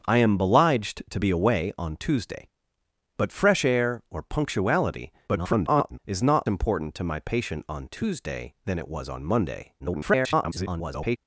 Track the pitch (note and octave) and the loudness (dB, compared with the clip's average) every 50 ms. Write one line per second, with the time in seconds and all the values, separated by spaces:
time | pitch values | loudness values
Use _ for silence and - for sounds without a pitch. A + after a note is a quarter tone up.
0 | - - A2 A#2+ A#2 A2 G2+ F2+ F#2+ F#2 G#2 C3+ E3 E3 C#3+ A#2 G#2 - - - | 0 2 4 4 6 4 4 4 4 6 6 6 6 6 4 0 -2 -6 -10 -12
1 | - - - G#2 G#2 G2 F2+ E2+ F#2 A#2 A#2 E2+ E2 G2+ - - E2+ D#2+ D#2 - | -14 -8 -4 0 2 2 2 4 4 2 2 2 -2 -4 -6 -6 -6 -6 -6 -4
2 | - - D3+ A#2+ - - - - - _ _ _ _ _ _ _ _ _ _ _ | -2 -2 -2 -2 -2 -6 -12 -14 -14 _ _ _ _ _ _ _ _ _ _ _
3 | _ _ _ - G#2 - - - F#3+ G3+ F#3+ - - C3 B2 B2 A#2+ A#2+ A#2+ A2+ | _ _ _ -4 -4 -4 -2 2 4 4 4 4 2 2 2 2 0 0 -4 -6
4 | _ _ - D#2+ - _ - D3+ D3+ - - A2 F#2 G#2+ D3 F#3 D#3 F2+ - A#1+ | _ _ -10 -10 -8 _ -2 -2 -2 0 0 0 2 2 2 2 0 -2 -4 -6
5 | B1 - _ _ _ - G2+ E2+ F2 - - A2 E2 - D3+ C#3+ - - - - | -12 -14 _ _ _ -4 -2 -2 0 0 2 2 2 4 4 2 2 0 -6 -14
6 | _ - G2 F2+ A#2 C#3 D3 D3+ - - G2+ F2+ - A#2+ G2+ E2 D#2 D#2 - - | _ -8 -4 0 2 2 2 2 2 0 0 4 4 4 4 4 -2 -4 -6 -4
7 | F#2+ E2+ D#2 D#2 _ - A2+ A#2+ A2+ - E2 D2+ - - D2+ C#2+ C2+ - - - | -4 -4 -4 -4 _ -2 -2 -2 -2 -2 -6 -8 -6 -8 -10 -10 -10 -12 -8 -6
8 | A3+ A3 F3+ - _ D2+ C2+ B1 A#1+ A#1+ _ _ _ A2 F#2 E2+ D2+ - D#2 D2 | -4 -4 -4 -4 _ -8 -8 -8 -10 -14 _ _ _ -4 -4 -4 -4 -6 -8 -8
9 | C2 C2+ C2 C2 C#2 D#2+ A2 A#2+ F#2 C#2 A1+ G1+ - _ _ _ - - - D2 | -8 -8 -10 -8 -2 0 0 0 0 -2 -4 -10 -12 _ _ _ -6 -6 -4 -4
10 | - - - C3 C3 - - D#3+ - - E2+ E2+ F#2+ F#2 F2 E2 E2 D#2 C#2 D2+ | 0 0 0 0 2 2 0 0 0 -2 -4 -4 -4 -4 -4 -4 -4 -6 -6 -4
11 | - A2+ B2 _ _ | -2 -2 -4 _ _